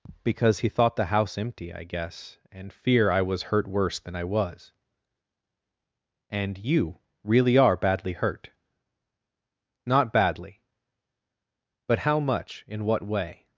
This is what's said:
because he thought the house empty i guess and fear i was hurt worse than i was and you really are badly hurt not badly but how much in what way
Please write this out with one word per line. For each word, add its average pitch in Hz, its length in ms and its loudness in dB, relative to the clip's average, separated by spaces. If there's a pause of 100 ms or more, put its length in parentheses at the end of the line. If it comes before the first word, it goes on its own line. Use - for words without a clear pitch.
(240)
because 113 360 2
he 110 100 0
thought 117 260 2
the 107 100 0
house 104 320 0
empty 87 360 -8
i 85 100 -12
guess 85 540 -10 (140)
and 95 200 -14
fear 117 380 2
i 92 120 2
was 92 220 -2
hurt 107 240 -2
worse 95 320 -2
than 87 160 -12
i 87 80 -4
was 92 480 -4 (1600)
and 98 280 -4
you 104 400 -2 (260)
really 123 340 4
are 113 200 6
badly 92 360 -2
hurt - 380 -6 (1400)
not 123 260 2
badly 92 480 0 (1300)
but 113 140 2
how 151 180 0
much 135 480 -4
in 107 180 -8
what 107 180 0
way 101 440 -6 (100)